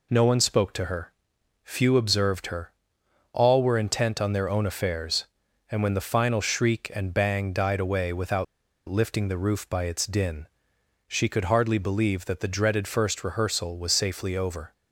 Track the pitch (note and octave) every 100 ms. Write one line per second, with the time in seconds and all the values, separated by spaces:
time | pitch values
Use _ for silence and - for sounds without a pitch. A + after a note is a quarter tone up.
0 | _ A#2+ A#2 B2 - A#2+ G2 - F2+ F2+
1 | E2 _ _ _ _ _ - - B2 C3
2 | A2 G#2 G2+ F#2 - F2 E2+ _ _ _
3 | _ _ _ - A#2+ C3 B2 A#2 G#2+ -
4 | A#2 G#2+ G#2 G2+ F#2 G#2 G2+ - G2 E2
5 | E2 - - _ _ _ _ A2 G#2 F#2+
6 | - A#2 A#2+ A2+ - - A#2+ A2+ - -
7 | F#2+ F#2+ G2+ G2+ G2 F#2 G2 G2 F#2 F#2+
8 | F2+ F2 F2+ G2 F#2+ _ _ _ - G2
9 | A2 A2 G2+ F2+ G2+ G#2 - F#2 F2 E2+
10 | - G2 F#2+ D2+ D#2 _ _ _ _ _
11 | _ - A#2 A2+ F2+ A#2 A2+ A2 F#2 G2+
12 | A2 F#2+ - F#2 G2 F#2+ G#2+ G#2+ G2+ A#2+
13 | G#2 - F#2 A2+ G#2+ - F2 F2 E2+ -
14 | G2 - G2 F#2 F#2 E2+ E2+ _ _